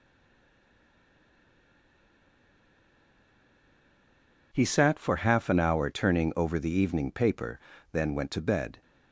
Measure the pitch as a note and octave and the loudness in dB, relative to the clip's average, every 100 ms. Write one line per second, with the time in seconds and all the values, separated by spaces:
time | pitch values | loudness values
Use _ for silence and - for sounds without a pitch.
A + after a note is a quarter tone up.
0 | _ _ _ _ _ _ _ _ _ _ | _ _ _ _ _ _ _ _ _ _
1 | _ _ _ _ _ _ _ _ _ _ | _ _ _ _ _ _ _ _ _ _
2 | _ _ _ _ _ _ _ _ _ _ | _ _ _ _ _ _ _ _ _ _
3 | _ _ _ _ _ _ _ _ _ _ | _ _ _ _ _ _ _ _ _ _
4 | _ _ _ _ _ - A#2+ - D3 D#3 | _ _ _ _ _ -2 0 4 2 2
5 | - F2 A2 A#2 - F2+ E2 D#2+ C#2+ - | -4 0 2 0 2 2 4 2 -2 0
6 | G2+ E2+ D#2+ - E2 E2 D#2+ F2+ F#2+ E2+ | 0 2 0 0 -2 0 0 0 0 0
7 | C#2 - A#2+ - A#1 A#1+ - - _ E2 | -4 0 0 0 -8 -12 -20 -20 _ -2
8 | D#2 C#2+ C#2+ - D#2+ F#2+ B1 - _ _ | -2 -2 -4 -4 -2 -2 -4 -12 _ _
9 | _ | _